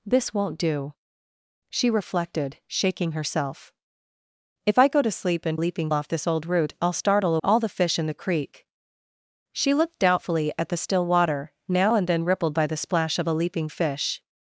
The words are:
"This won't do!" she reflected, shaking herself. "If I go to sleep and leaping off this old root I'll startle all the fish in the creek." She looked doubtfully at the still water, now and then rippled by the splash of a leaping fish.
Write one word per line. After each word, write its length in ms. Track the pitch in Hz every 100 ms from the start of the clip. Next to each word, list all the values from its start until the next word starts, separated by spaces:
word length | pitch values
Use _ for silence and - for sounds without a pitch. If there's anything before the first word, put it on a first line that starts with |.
"This 300 | - 254 -
won't 240 | 202 196 160
do!" 380 | 165 147 139 - _ _ _ _ _ _ _
she 180 | - 247
reflected, 680 | 220 - 180 170 160 139 -
shaking 460 | _ - 190 - 170
herself. 600 | 156 151 160 139 - - _ _ _ _ _ _ _ _ _
"If 140 | - 233
I 80 | 269
go 160 | 294
to 80 | 233
sleep 340 | - 185 170
and 140 | 165
leaping 340 | 160 170 - 156
off 160 | 151 147
this 180 | 160 -
old 180 | 160
root 300 | 165 175 151 -
I'll 100 | 175
startle 460 | 175 - 202 190 160
all 160 | - 220
the 80 | 214
fish 320 | - 175 -
in 80 | 156
the 80 |
creek." 500 | 151 - 170 143 - _ _ _ _ _ _ _ _ _
She 220 | - 277
looked 260 | 285 330 _
doubtfully 540 | 185 180 - 165 151 -
at 120 | 170
the 80 | 170
still 280 | - 185
water, 460 | 175 175 170 143 147 _ -
now 280 | 180 196
and 120 | 226 180
then 160 | 170
rippled 300 | 165 185 165
by 140 | 151 151
the 100 | 156
splash 420 | - 175 160 -
of 80 | 165
a 60 |
leaping 340 | 160 170 170 156
fish. 560 | - 160 139 - - _ _